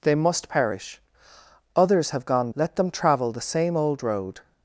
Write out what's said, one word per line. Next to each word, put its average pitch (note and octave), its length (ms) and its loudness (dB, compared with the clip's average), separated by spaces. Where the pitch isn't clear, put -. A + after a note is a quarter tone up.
They D3 120 4
must E3 340 0
perish. A2 500 -2
Others F3+ 340 4
have C3 160 -6
gone. B2 300 0
Let D#3 220 -2
them F#3 140 0
travel B2+ 420 2
the G2 80 -8
same E3+ 360 -2
old D3 280 -2
road. G2 360 -4